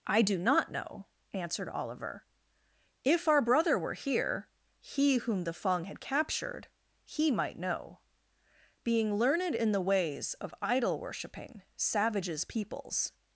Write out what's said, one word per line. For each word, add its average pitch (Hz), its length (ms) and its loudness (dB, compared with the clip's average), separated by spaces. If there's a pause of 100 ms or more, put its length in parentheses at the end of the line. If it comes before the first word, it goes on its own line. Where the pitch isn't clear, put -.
"I 220 140 4
do 202 160 4
not 233 340 2
know," - 360 -8 (260)
answered 180 360 -6
Oliver. 120 560 -6 (760)
"If 320 240 4
our 302 140 6
brother 262 360 4
were - 160 -2
here, 190 560 -2 (300)
he 277 380 2
whom 208 260 0
the 165 100 -2
Fung 180 320 0
had 180 140 -10
captured, - 680 -4 (360)
he 311 280 0
might 165 280 -2
know, 175 400 -4 (840)
being 226 320 2
learned 294 400 2
in 220 160 2
the 202 100 2
ways 175 540 0
of - 260 -8
idol 202 380 0
worshipping, - 600 -10 (140)
savages 202 680 -2
peoples." - 680 -4 (220)